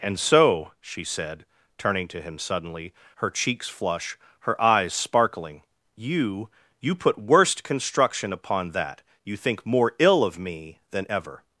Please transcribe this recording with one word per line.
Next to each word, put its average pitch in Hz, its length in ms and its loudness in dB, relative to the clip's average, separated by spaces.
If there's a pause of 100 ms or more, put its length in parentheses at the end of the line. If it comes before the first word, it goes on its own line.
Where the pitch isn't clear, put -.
"And 98 180 -4
so," 123 520 4 (100)
she - 220 -14
said, 80 420 -10 (320)
turning 95 320 -2
to 87 120 -12
him 80 180 -14
suddenly, 85 540 -8 (220)
her 104 140 -4
cheeks - 380 -4
flush, - 500 -4 (240)
her - 200 -4
eyes 107 320 4
sparkling 85 720 -2 (320)
"you 113 540 -4 (300)
you 170 160 -2
put 160 220 2
worst 147 460 4
construction 127 680 0
upon 92 400 -4
that, 78 300 -6 (240)
you 101 100 -6
think 110 300 -4
more 117 340 4
ill 170 240 6
of 87 160 -2
me 80 400 -10 (120)
than 98 180 -4
ever?" 82 340 -6 (180)